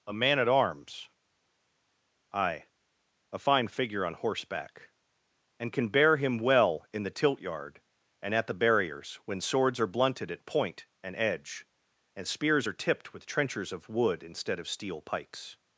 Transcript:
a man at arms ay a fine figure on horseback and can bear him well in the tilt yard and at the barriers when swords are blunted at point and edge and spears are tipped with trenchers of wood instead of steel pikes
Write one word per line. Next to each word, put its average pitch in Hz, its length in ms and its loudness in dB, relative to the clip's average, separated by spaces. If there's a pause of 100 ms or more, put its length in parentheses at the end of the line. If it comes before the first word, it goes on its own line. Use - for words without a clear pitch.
a 104 60 -6
man 131 260 4
at 117 100 4
arms 95 600 0 (1200)
ay 92 320 -2 (680)
a 101 80 -8
fine 131 300 2
figure 104 360 -2
on 82 100 -2
horseback - 760 -6 (680)
and 120 160 -6
can 120 140 0
bear 147 300 6
him 135 200 0
well 113 560 4
in 104 120 -4
the 95 80 -4
tilt 139 260 2
yard 78 420 -8 (400)
and 104 140 -2
at 113 140 0
the 104 60 -4
barriers 92 680 2
when 98 160 -4
swords 131 380 2
are 113 80 4
blunted 113 460 0
at - 140 -12
point 117 400 -2 (140)
and 92 140 -10
edge 95 500 -2 (520)
and 95 100 -8
spears 147 400 0
are 107 80 -2
tipped - 400 -2
with - 160 -18
trenchers 127 460 -4
of 87 180 -12
wood 110 320 2
instead 85 380 -6
of 80 80 -10
steel 85 340 -8
pikes - 540 -10 (220)